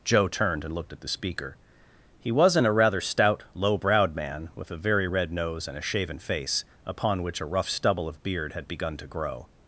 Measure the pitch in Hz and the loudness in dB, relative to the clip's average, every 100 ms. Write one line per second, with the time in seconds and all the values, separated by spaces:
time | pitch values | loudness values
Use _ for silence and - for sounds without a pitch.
0 | - 113 92 - 101 78 78 82 80 73 | 4 4 4 2 0 0 -4 -6 -8 -12
1 | - - 95 - 69 - _ _ - - | -10 -6 -6 -6 -10 -14 _ _ -20 -20
2 | _ _ 120 120 180 170 117 107 110 95 | _ _ -2 4 6 6 4 6 4 4
3 | - - 104 104 - - 101 101 98 107 | -2 4 4 2 -6 -2 0 2 4 4
4 | 95 78 73 73 80 - - 82 104 101 | 4 0 -6 -6 -10 -12 -10 -4 0 2
5 | 92 92 87 85 82 82 76 71 - 107 | 2 0 0 -2 -2 -4 -8 -8 -4 -2
6 | 87 76 - 82 67 - - - - 92 | -4 -6 -4 -4 -2 -6 -6 -14 -12 -2
7 | 110 92 87 - 76 92 - - 107 90 | -2 0 -2 -6 -2 -2 -2 0 0 0
8 | 80 78 98 87 76 82 73 85 82 76 | -4 -6 -4 -4 -4 -8 -10 -6 -6 -6
9 | 71 80 76 62 - _ | -8 -6 -6 -6 -14 _